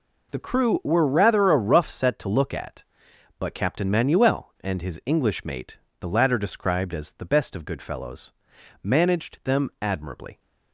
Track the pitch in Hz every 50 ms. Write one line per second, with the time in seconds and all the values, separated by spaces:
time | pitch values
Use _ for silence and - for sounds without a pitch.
0 | _ _ _ _ _ _ - 127 - - - 262 254 233 214 - _ 139 160 170
1 | 160 135 131 160 196 226 220 208 202 190 165 127 101 104 135 170 165 - - -
2 | - 127 120 - - 98 104 131 139 - - - - - _ - _ _ _ _
3 | _ _ _ _ _ _ _ _ 92 90 - - 98 92 - - 98 95 101 110
4 | 123 139 156 196 240 208 104 64 - _ _ _ - 95 95 90 90 92 80 -
5 | _ - 156 165 131 110 92 - - 80 69 64 - - - - _ _ _ _
6 | - 87 90 110 127 131 127 110 101 98 - - - 95 90 90 95 90 85 78
7 | 76 - _ _ 90 - - 151 139 - - 90 78 - 85 69 - - 76 65
8 | 64 62 64 - - - _ _ _ _ _ - - - - _ - 101 120 151
9 | 175 185 180 170 - - - _ _ 131 135 139 143 - _ _ 104 104 98 78
10 | 76 73 62 - - - - _ _ _ _ _ _ _